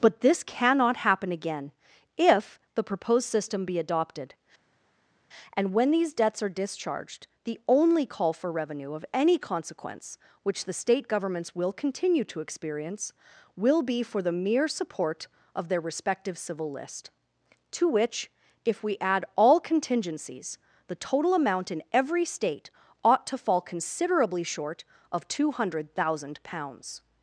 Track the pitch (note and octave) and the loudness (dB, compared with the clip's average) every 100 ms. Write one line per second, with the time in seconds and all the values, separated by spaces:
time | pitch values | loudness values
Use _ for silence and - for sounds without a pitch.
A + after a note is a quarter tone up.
0 | E4 - B3 E4+ - - B3 C#4 A#3+ A#3+ | 4 6 4 4 -2 0 2 4 2 2
1 | - F#3+ F#3+ E3+ E3 D3+ C#3 _ _ _ | 2 2 0 -4 -6 -6 -10 _ _ _
2 | _ - F4 G#3 - - _ - - G3 | _ 4 6 6 2 -20 _ -6 -4 -6
3 | - A#3 B3 G#3+ - G3 F#3 F3 D#3+ E3 | 0 0 2 -2 -2 -4 -2 -4 -2 -2
4 | D#3+ D#3 C3 - _ _ _ _ _ _ | -2 -8 -14 -16 _ _ _ _ _ _
5 | _ _ _ - - - G3 G3 C4 E4 | _ _ _ -20 -8 -4 0 2 2 2
6 | E4 - A3 - G#3 F3+ G3 - E3+ C#3+ | 0 0 0 0 -6 -4 -8 -6 -8 -8
7 | - - - _ - A3+ - C4 E4 E4 | -8 -16 -20 _ -10 -6 4 4 6 4
8 | B3+ - E3+ D#3+ F3+ E3 D3+ D3 C#3 D#3 | 0 0 -2 0 -4 -4 -6 -8 -8 -10
9 | - B3+ D#4 E4+ - F3 - - - - | -6 2 2 2 0 -6 -6 -12 -12 -12
10 | - - _ _ G3+ - - F3 - B3+ | -16 -20 _ _ -6 -4 -8 -4 0 0
11 | - G#3 F#3+ F3 E3+ F3+ F3+ - C#4+ - | 2 -4 -2 -4 -6 -4 -4 -2 -4 0
12 | F#4 E4 - E3 D#3 - D#3+ D3+ D#3 G#3 | 0 2 0 -6 -10 -8 -6 -6 -6 -8
13 | - _ _ - _ - A3+ D#4+ B3+ A#3+ | -12 _ _ -20 _ 0 4 4 2 -2
14 | A#3 G#3 F3 F3 F#3+ A#3+ D4+ - - - | -2 -2 -2 -2 0 2 0 -4 -8 -2
15 | D#3+ D#3+ - _ _ - E3 F3 D#3+ - | -4 -4 -12 _ _ -10 -2 -2 -2 -4
16 | - F#3 G3+ E3 - D#3 D#3 C3+ B2+ - | -4 -4 -6 -8 -10 -8 -6 -8 -12 -16
17 | - _ _ _ _ _ _ - E4+ A3+ | -18 _ _ _ _ _ _ 0 2 4
18 | A#3 - - _ _ _ - G#3 G#3+ G3+ | 2 -2 -10 _ _ _ -2 -2 -4 -2
19 | F#3+ F#3+ - - A3+ E4 - D#4+ - B3 | 0 0 0 6 8 8 4 0 2 0
20 | F3+ D#3 - B2+ - - _ _ _ F3+ | 0 -8 -10 -14 -14 -16 _ _ _ -10
21 | - C#4 E4 F#4 C4 F#3 F3+ D#3+ - B3 | 0 2 4 4 2 0 -2 -8 2 2
22 | C4+ F4 E4+ - G3 D3 - _ _ _ | 2 -2 -2 -2 -4 -4 -14 _ _ _
23 | A3+ C4 - C4 - F3+ - F3 - - | 4 4 0 -6 0 0 0 -8 -8 -4
24 | E4+ F4+ G#3+ F3 E3 - D3 E3+ - _ | 0 2 2 0 -4 -6 -8 -10 -16 _
25 | _ F3 - - D4 B3 G3+ D#3+ D3+ - | _ -8 -6 -2 -2 0 -4 -4 -6 -2
26 | D#3+ D#3 C#3+ D3 - E3+ C#3+ A#2+ - - | 0 0 -6 -14 -10 -8 -8 -12 -16 -18
27 | _ _ | _ _